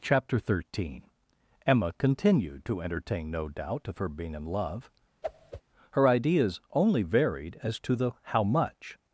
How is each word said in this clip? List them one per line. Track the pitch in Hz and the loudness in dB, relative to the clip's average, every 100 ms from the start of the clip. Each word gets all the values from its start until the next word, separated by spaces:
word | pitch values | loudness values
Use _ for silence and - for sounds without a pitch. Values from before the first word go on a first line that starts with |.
CHAPTER | - 135 - 120 | 2 0 2 -2
thirteen | - 92 - - 82 65 - _ _ _ _ _ | 0 -2 -2 -6 -6 -8 -18 _ _ _ _ _
Emma | - 127 85 | 2 4 2
continued | - 135 135 202 175 78 69 | 0 0 4 4 4 0 -8
to | - 95 | -6 -4
entertain | 85 82 - 92 78 | -2 -4 -2 -4 -2
no | 80 78 | -4 -4
doubt | 73 73 117 - | -6 -6 -6 -8
of | 92 | -6
her | 92 | -6
being | 73 82 | -4 -8
in | 76 | -6
love. | 78 95 82 110 - _ _ _ - - _ - _ _ _ | -4 -4 -4 -6 -12 _ _ _ -10 -10 _ -20 _ _ _
Her | - 135 | 4 4
ideas | 123 131 175 107 85 _ | 4 4 2 2 -2 _
only | 143 208 156 | 0 2 2
varied | 87 113 143 71 82 - | 2 2 2 -2 -10 -6
as | 110 113 | -6 -6
to | - | -2
the | 120 123 - | 0 0 -4
how | - 117 | -2 0
much. | 101 147 131 _ - - _ | 2 2 0 _ -20 -20 _